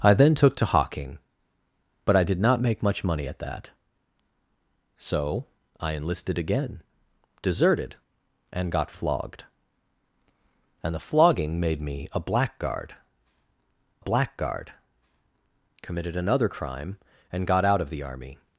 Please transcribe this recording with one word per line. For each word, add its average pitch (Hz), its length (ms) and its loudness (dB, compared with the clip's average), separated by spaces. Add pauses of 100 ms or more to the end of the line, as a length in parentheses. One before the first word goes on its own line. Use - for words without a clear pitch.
I 104 120 8
then 143 180 6
took 143 220 6
to - 100 0
hawking, 73 540 0 (840)
but 95 100 4
I 95 80 6
did 87 160 0
not 120 220 2
make 120 200 0
much 101 220 0
money 78 240 -2
at 65 100 -8
that, - 320 -10 (1300)
so 78 480 -2 (340)
I 78 120 -4
enlisted 80 480 -4
again, 98 420 -4 (640)
deserted, 98 540 0 (540)
and 90 200 -4
got 78 180 0
flogged; - 540 -4 (1400)
and 85 120 -2
the 78 120 -10
flogging 139 520 4
made 80 240 0
me 71 300 -6
a - 60 -2
blackguard 71 760 -4 (1040)
blackguard; 76 760 -2 (1080)
committed 85 340 -6
another 104 320 2
crime, 73 500 -8 (360)
and 92 120 -2
got 92 200 4
out 101 160 4
of 76 80 -2
the 73 140 -6
army. 65 360 -12 (200)